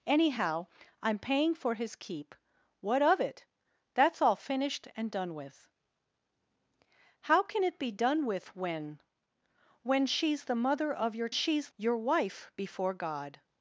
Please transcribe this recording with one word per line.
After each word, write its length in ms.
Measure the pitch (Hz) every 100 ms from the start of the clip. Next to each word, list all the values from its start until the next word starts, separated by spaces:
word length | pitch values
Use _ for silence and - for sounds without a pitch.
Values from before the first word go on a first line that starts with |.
Anyhow 600 | - 302 320 233 180 160 180 - - _
I'm 180 | 220 214
paying 340 | - 269 320
for 220 | 320 247
his 200 | 220 226
keep. 400 | - - 165 147 - _ _ _ _
What 220 | 196 254
of 180 | 294 359
it? 260 | 175 - - _ _ _ _
That's 280 | - 302 -
all 140 | 269
finished 520 | 196 - 262 277 - - -
and 140 | 226
done 240 | 196 180
with." 340 | 156 139 - _ _ _ _ _ _ _ _ _ _ _ _ _ _ _ _
"How 220 | - 330
can 200 | 392 427
it 140 | 370 -
be 140 | 254
done 340 | 202 240 311
with 300 | 262 185 -
when 460 | 185 180 160 151 151 _ _ _ _ _ _ _ _
when 220 | 233 269 262
she's 380 | - 320 294
the 100 | -
mother 360 | 233 247 285 302
of 240 | - 226
your 140 | 220 233
she's, 380 | - - 302 285 -
your 200 | 220 240
wife 540 | 226 330 202 - - -
before 380 | 196 - 185
God?" 460 | 185 165 147 143 143 _ _